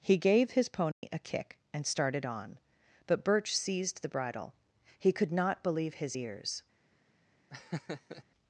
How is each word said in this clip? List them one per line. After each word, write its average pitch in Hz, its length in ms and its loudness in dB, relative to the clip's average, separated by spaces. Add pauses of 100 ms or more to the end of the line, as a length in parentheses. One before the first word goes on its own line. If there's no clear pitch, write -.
He 196 140 6
gave 214 340 6
his 247 160 4
pony - 440 -2
a 160 80 -6
kick - 400 -6 (120)
and 147 140 -4
started 135 400 0
on, 107 320 -8 (480)
but - 180 2
Birch 208 320 2
seized 185 460 -2
the 151 60 -6
bridle. 123 460 -6 (440)
He 190 140 6
could 170 200 0
not 180 320 0
believe 160 320 -2
his 135 200 -6
ears. 117 480 -6 (1900)